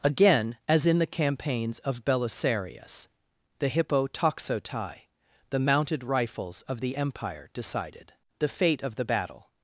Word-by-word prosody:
Again, 145 - +5
as 160 +1 +5
in 165 0 +6
the 165 -1 +3
campaigns 135 -7 -1
of 125 -4 -4
Belisarius, 120 - -2 0.5
the 140 - +1
Hippo 140 -2 +2
toxotai, 155 +3 -2 0.5
the 135 - +1
"Mounted 140 +1 +2
Rifles" 115 -8 -2
of 130 -3 -6
the 130 +2 -3
Empire, 140 -2 -5
decided - - -7 0.3
the 150 - +2
fate 155 -1 +2
of 135 -5 -5
the 125 - -2
battle. - - -3
135 Hz, 135 wpm, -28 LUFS, 120-150 Hz, 0.5 s, in